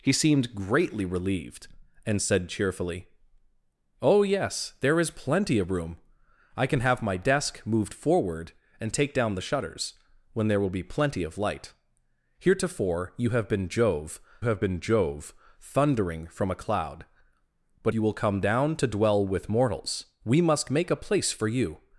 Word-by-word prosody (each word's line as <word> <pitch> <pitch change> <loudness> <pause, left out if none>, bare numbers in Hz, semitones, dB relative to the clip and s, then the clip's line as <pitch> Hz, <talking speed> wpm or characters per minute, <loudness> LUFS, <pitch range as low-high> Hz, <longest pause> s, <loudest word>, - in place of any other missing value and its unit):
He 135 - +3
seemed 135 -5 +4
greatly 105 - 0
relieved, 90 -6 -4 0.4
and 105 -2 +1
said 95 -3 +2
cheerfully:" 90 -2 -3 0.9
Oh 205 +1 +7
yes, 200 -1 -1
there 145 +5 +4
is 170 -1 +2
plenty 180 - +1
of 95 -2 -2
room, 85 -2 -4 0.6
I 125 - +3
can 150 +1 +1
have 125 0 +2
my 95 -4 -1
desk 135 +10 +1
moved 105 -1 0
forward 85 - 0 0.3
and 110 - -5
take 145 +5 +1
down 115 -7 +1
the 95 - -5
shutters, - - -3 0.4
when 110 -1 0
there 105 -2 +3
will 100 -2 0
be 90 -2 -8
plenty 145 -10 +1
of 85 -1 -6
light. - - -4 0.7
Heretofore 105 - 0
you 120 0 0
have 115 -4 0
been 95 -5 -1
Jove 80 -8 0 0.2
have 115 -4 0
been 95 -4 -2
Jove 75 0 0 0.3
thundering 105 - 0
from 85 - -3
a - - -6
cloud, - - -3 0.8
but 110 - +1
you 110 - 0
will 110 -1 +2
come 100 -3 0
down 145 +9 +2
to 140 -3 +1
dwell 105 -2 +3
with 95 0 -4
mortals 125 +4 0 0.2
we 140 +10 +5
must 150 -3 +3
make 160 +5 +1
a 150 - +2
place - - +1
for 110 - -2
you." 110 -10 -2
110 Hz, 165 wpm, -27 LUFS, 95-140 Hz, 0.9 s, Oh